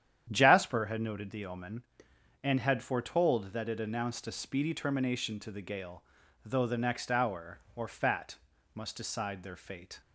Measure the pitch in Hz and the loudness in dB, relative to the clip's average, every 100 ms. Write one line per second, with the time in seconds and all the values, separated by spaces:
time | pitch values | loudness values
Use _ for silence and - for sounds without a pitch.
0 | _ _ - 110 135 185 - 117 101 110 | _ _ -6 8 10 10 6 0 0 -2
1 | 113 101 101 107 95 90 90 113 _ - | -2 -4 -6 -6 -6 -8 -8 -10 _ -20
2 | - _ _ _ 139 131 123 127 - 127 | -20 _ _ _ 0 2 2 0 0 -2
3 | - 165 175 120 98 113 110 113 110 117 | 2 2 4 2 0 -4 -4 -4 -2 -2
4 | 120 117 - - - 131 151 156 143 139 | -2 -4 -8 -10 -4 -2 -2 -2 -2 0
5 | 127 123 - 107 110 101 92 101 90 90 | 0 -2 -4 -6 -8 -10 -8 -8 -8 -14
6 | _ _ - _ 110 131 120 117 123 120 | _ _ -20 _ -2 0 0 2 0 -2
7 | - 123 123 90 85 - - - 113 - | 0 2 2 -2 -10 -16 -16 -10 -8 0
8 | 131 95 78 - _ _ _ 110 110 - | 0 0 -6 -18 _ _ _ -12 -10 -10
9 | 113 - 101 98 95 90 - 90 87 - | -8 -4 -4 -4 -10 -12 -12 -14 -12 -20
10 | _ | _